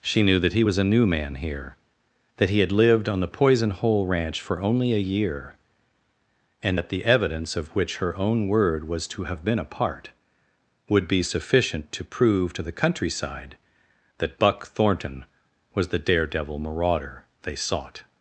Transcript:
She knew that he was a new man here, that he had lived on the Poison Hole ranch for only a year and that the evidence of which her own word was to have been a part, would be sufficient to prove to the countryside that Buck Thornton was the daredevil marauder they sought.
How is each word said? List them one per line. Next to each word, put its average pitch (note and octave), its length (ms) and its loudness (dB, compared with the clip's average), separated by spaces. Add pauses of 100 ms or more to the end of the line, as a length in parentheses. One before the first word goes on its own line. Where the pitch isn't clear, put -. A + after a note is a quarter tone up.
She - 220 0
knew F#2+ 160 4
that F2 140 2
he A2+ 100 2
was G2+ 160 2
a G2 60 2
new A2 220 4
man D2+ 300 -2
here, C#2+ 400 -8 (640)
that F#2 120 2
he G#2 100 2
had F#2 120 2
lived A2 380 4
on G2 100 0
the F2+ 80 0
Poison A#2+ 420 2
Hole G2+ 360 0
ranch E2+ 340 -2
for F2+ 220 -4
only A#2+ 320 0
a G2+ 140 0
year F2+ 480 -4 (1040)
and F#2 160 0
that - 140 -2
the F#2 160 -4
evidence E2+ 500 0
of D#2 200 -6
which F#2 240 0
her - 180 -2
own G#2 320 0
word E2+ 400 2
was E2 180 -4
to - 180 -8
have D#2 200 -8
been A2 140 0
a D#2+ 60 -4
part, - 440 -6 (800)
would G2+ 180 4
be F#2+ 140 0
sufficient E2+ 720 0
to - 100 -12
prove F#2+ 480 2
to - 120 -8
the E2 100 -8
countryside C#2 840 -4 (580)
that - 220 -4
Buck G#2 260 2
Thornton D#2 600 -2 (480)
was F2+ 140 0
the F2 100 -2
daredevil D#2 600 0
marauder D#2 680 -2 (160)
they D2 120 -8
sought. - 500 -8 (160)